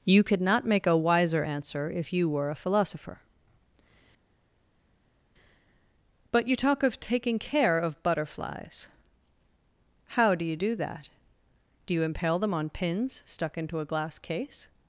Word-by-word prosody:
"You 195 +2 +8
could 205 -2 +1
not 205 +6 +3
make 205 -4 +3
a 165 -1 +6
wiser 165 -1 +4
answer 145 0 -3
if 170 -2 -5
you 175 -2 +2
were 145 -1 -1
a 150 - -5
philosopher. 195 +5 -1 3.1
But 235 0 +3
you 260 - +4
talk 275 +2 +2
of 260 -4 +2
taking 240 0 0
care 235 - +3
of 165 -1 -3
butterflies: 150 -3 -4 1.2
how 225 -5 +4
do 170 -1 -3
you 160 -1 -2
do 210 +7 -1
that? - - -7 0.8
Do 180 - -2
you 165 -1 +1
impale 165 +2 0
them 215 -4 0
on 155 -1 -2
pins 195 +10 -3
stuck 165 0 -5
into 160 0 -4
a 155 - -4
glass 155 +1 -3
case?" 175 - -5
170 Hz, 145 wpm, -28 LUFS, 160-215 Hz, 3.1 s, You